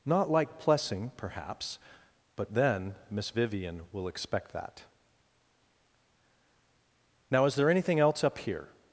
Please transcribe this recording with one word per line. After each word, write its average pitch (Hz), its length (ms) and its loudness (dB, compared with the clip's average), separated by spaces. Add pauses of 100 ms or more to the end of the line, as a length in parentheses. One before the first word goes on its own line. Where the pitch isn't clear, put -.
"Not 170 240 2
like 156 300 2
Plessing, 127 580 0
perhaps - 640 -8 (560)
but, 104 180 -6
then, 101 420 2 (140)
Miss 104 200 -4
Vivian 95 640 -2
will 95 160 -6
expect - 460 -4
that. - 320 -10 (2500)
Now, 131 160 4
is 139 100 0
there 143 120 4
anything 175 300 2
else 151 240 4
up 139 160 0
here?" 80 300 -6 (240)